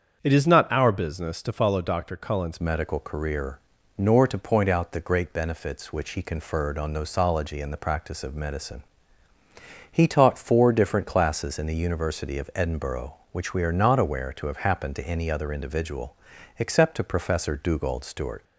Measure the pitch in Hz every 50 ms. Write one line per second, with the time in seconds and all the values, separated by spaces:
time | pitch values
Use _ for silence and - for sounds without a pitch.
0 | _ _ _ _ - 147 135 143 139 165 175 160 - - 117 127 131 120 101 98
1 | 90 78 73 92 87 80 82 - - - - - 117 104 98 92 85 - 90 85
2 | - - 92 - - - 113 95 87 82 80 - 87 82 80 78 78 - 80 73
3 | _ - - 76 76 78 76 71 69 67 73 - _ _ _ _ _ _ _ -
4 | 98 107 113 123 131 127 - 98 - - 117 107 101 95 90 87 87 - - 85
5 | 82 - 90 87 90 - _ 82 80 82 80 - - 76 69 - - - - 78
6 | 78 - - 98 87 - 85 78 - - - 80 73 73 73 76 76 76 76 78
7 | 78 - - 92 90 87 85 78 76 71 73 73 73 71 73 - - 85 78 76
8 | _ - 82 - - 67 71 76 76 73 71 67 - - - 62 - _ _ _
9 | _ _ _ _ _ _ _ _ _ _ _ - - - - - - _ _ -
10 | 165 156 - 147 135 123 - - - - 120 117 120 123 117 113 101 - - 104
11 | 90 - - 95 85 78 78 - - 71 - - 78 78 80 80 85 87 85 78
12 | 80 80 76 - - 71 69 69 69 - _ - 90 85 82 73 - 67 64 64
13 | 62 69 - _ _ _ - 90 90 - - 92 87 82 85 90 104 120 131 131
14 | 101 76 73 65 65 65 - - - 73 73 - - 98 90 - - 71 71 -
15 | - 82 85 85 82 80 78 76 76 73 73 71 69 69 78 80 80 78 76 65
16 | 60 62 _ _ _ - - - - - _ - 117 - - - 160 160 - -
17 | 98 - - 90 - - 92 85 - - 76 71 - 87 80 73 - 65 64 62
18 | - - - - 73 62 55 50 _ _ _